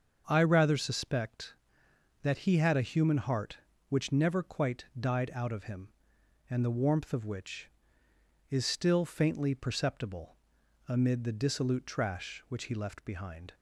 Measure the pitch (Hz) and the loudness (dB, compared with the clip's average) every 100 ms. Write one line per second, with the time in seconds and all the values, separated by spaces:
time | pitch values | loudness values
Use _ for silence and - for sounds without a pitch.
0 | _ _ - 156 165 165 156 143 - - | _ _ 0 4 6 6 6 2 0 -6
1 | - 131 110 - - - _ _ _ _ | -2 -2 -2 -8 -16 -18 _ _ _ _
2 | _ _ 143 135 - 175 165 143 117 165 | _ _ -2 0 2 4 4 2 2 2
3 | 156 147 - 117 104 - _ _ _ 135 | 4 2 0 -2 -4 -12 _ _ _ -2
4 | - 139 165 180 175 - 135 123 - 127 | 2 2 2 0 -6 -2 -2 -2 -10 -4
5 | 127 123 127 127 120 110 - 95 95 _ | -2 0 -2 -4 -4 -4 -8 -12 -12 _
6 | _ _ _ _ _ 123 120 117 139 156 | _ _ _ _ _ 0 0 2 2 2
7 | - 131 107 98 - - - _ _ _ | 0 -6 -4 -8 -8 -14 -16 _ _ _
8 | _ _ _ _ _ 135 - - 175 175 | _ _ _ _ _ -2 -2 0 2 2
9 | 170 - 156 160 143 131 127 - 139 - | 0 0 0 2 -2 -2 -4 -2 -4 -4
10 | 110 90 78 _ _ _ _ _ - 123 | -10 -8 -14 _ _ _ _ _ -2 2
11 | 127 123 120 107 139 - 131 127 - - | 2 2 -4 -2 -2 0 0 0 -2 -2
12 | 107 92 - - _ 120 - 110 104 - | -2 -4 -12 -16 _ -10 -6 -6 -6 -8
13 | - 90 95 82 90 - | -10 -10 -10 -12 -16 -18